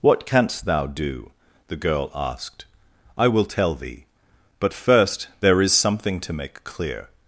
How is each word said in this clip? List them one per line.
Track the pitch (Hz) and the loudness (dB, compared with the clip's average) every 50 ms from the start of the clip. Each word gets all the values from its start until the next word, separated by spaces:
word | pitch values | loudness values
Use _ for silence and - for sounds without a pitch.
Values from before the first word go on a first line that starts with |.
"What | - 143 - - - | 6 4 4 4 0
canst | - 135 127 117 95 - - - | 2 2 2 2 2 -4 -6 -2
thou | 101 82 78 69 | -2 0 0 -2
do?" | 71 69 76 76 69 65 62 55 - _ _ _ _ _ _ _ | -4 -6 -4 -4 -4 -6 -8 -12 -18 _ _ _ _ _ _ _
the | _ 90 | _ -12
girl | 73 - 85 78 71 69 - - | -4 -2 -2 0 0 -4 -6 -6
asked. | 71 71 64 62 64 - - _ - - _ _ _ _ _ _ _ _ - _ | -6 -6 -6 -6 -10 -14 -16 _ -20 -20 _ _ _ _ _ _ _ _ -16 _
"I | - 117 | 0 2
will | 127 113 110 101 | 4 4 2 0
tell | - - - 98 85 78 | 0 0 0 0 0 0
thee. | 67 69 64 60 62 - _ _ _ _ _ _ _ _ _ _ _ | -4 -10 -14 -14 -16 -20 _ _ _ _ _ _ _ _ _ _ _
But | 101 98 - | -4 -4 -4
first | - - - 127 117 101 98 - - - - _ _ | -2 2 4 6 6 4 2 -2 -10 -12 -16 _ _
there | 101 98 92 92 | 4 4 6 6
is | 95 95 - | 4 4 2
something | - - 107 104 107 - 104 92 87 | 2 2 0 -2 -2 -4 -4 -4 -4
to | - - | -6 -8
make | 82 73 69 67 _ - _ | -8 -8 -8 -10 _ -16 _
clear. | - - - 87 76 62 52 - _ _ _ _ | -16 -8 -6 -6 -6 -6 -8 -12 _ _ _ _